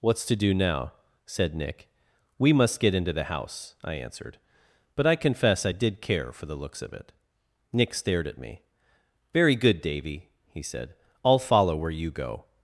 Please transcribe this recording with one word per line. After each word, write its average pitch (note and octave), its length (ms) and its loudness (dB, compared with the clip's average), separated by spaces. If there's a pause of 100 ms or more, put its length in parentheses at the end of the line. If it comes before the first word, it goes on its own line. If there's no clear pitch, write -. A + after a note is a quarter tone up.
"What's A2+ 240 0
to A#2+ 100 2
do G2+ 180 2
now?" E2+ 400 0 (320)
said E2 300 -2
Nick. D2+ 320 -8 (500)
"We C#3 160 6
must B2+ 260 4
get G#2 140 4
into F2 200 0
the D2+ 120 -4
house," - 580 -10
I E2 100 -8
answered. - 440 -12 (580)
But C#3+ 100 -2
I D#3+ 100 4
confess A#2+ 500 2
I F#2+ 60 0
did G#2 320 -2
care C#2+ 300 -2
for - 140 -14
the D2+ 100 -10
looks C#2+ 260 -10
of - 120 -12
it. - 180 -18 (600)
Nick A#2 220 0
stared F2 320 -2
at B1+ 120 -10
me. A#1+ 240 -14 (720)
"Very D#3+ 220 4
good, G#2+ 260 4
Davy," D2 480 -6 (180)
he D#2 140 -12
said; B1 320 -10 (300)
"I'll C3 160 6
follow G2 360 4
where D#2+ 160 -4
you D#2+ 200 -4
go." B1 340 -10 (180)